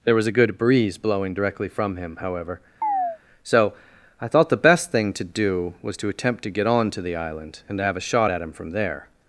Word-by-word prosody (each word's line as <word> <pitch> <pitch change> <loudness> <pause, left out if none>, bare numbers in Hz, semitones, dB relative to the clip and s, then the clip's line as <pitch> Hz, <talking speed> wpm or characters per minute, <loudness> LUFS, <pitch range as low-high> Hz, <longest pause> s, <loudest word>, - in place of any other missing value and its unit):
There 115 - +5
was 110 0 +2
a - - +1
good 120 -3 +4
breeze 115 -5 +3
blowing 100 -3 -2
directly 100 +1 -2
from 100 -1 -4
him, 85 -2 -10
however, 90 -1 -7 0.8
so - - +4 0.5
I - - -6
thought 160 +2 +5
the - - +4
best 175 0 +6
thing 105 -4 +1
to - - -6
do 90 -2 -2
was 105 -3 -6
to 105 - -3
attempt 120 +3 -2
to 105 - -5
get 100 +3 -1
on 115 -2 +3
to 95 - -8
the 90 -1 -5
island 80 -1 -9
and 100 - -6
to 100 - -2
have 100 -2 +1
a 90 - -6
shot 110 -5 +2
at 90 -2 -2
him 80 -2 -10
from 80 - -12
there. 105 -1 -4
100 Hz, 235 wpm, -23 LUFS, 90-110 Hz, 0.8 s, best